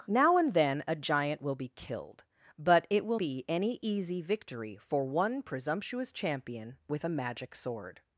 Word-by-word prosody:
Now 285 - +7
and 315 -8 +4
then 150 -3 +4
a 160 - +1
giant 145 0 +1
will 140 -1 -2
be 130 -1 -8
killed, - - -10 0.3
but 170 +2 +6
it 205 0 +3
will 230 +1 0
be 140 - -3
any 195 +9 0
easy 195 -5 -2
victory 125 - -5
for 140 +7 -1
one 185 - 0
presumptuous 200 - -3
champion 120 -4 -5
with 150 +2 -4
a - - 0
magic 130 -5 -4
sword. 105 -8 -4
150 Hz, 170 wpm, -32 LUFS, 130-205 Hz, 0.3 s, Now